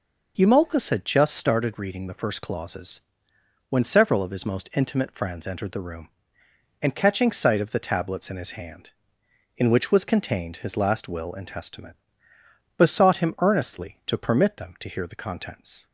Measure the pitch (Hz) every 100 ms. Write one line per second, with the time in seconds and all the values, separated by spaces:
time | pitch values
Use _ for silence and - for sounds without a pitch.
0 | _ _ _ - 190 262 330 277 - 104
1 | - 135 147 - 147 113 117 104 98 92
2 | 92 92 107 - - 87 82 85 87 -
3 | _ _ _ _ _ _ _ 131 117 202
4 | 220 107 92 95 107 95 - - 131 135
5 | 131 - 95 87 95 90 98 101 87 82
6 | 78 _ _ _ _ _ _ _ 143 -
7 | 196 - 240 - 127 107 104 - - 95
8 | 87 95 - 92 87 - 85 82 - _
9 | _ _ _ _ _ - 123 120 - 202
10 | - 214 - 98 85 85 104 - 98 110
11 | - 85 85 95 92 85 - - 85 -
12 | _ _ _ _ _ _ _ - 165 -
13 | 190 175 165 - 185 196 - - 85 -
14 | - 113 - 117 202 - 90 - 95 -
15 | 87 - 107 92 - - - - -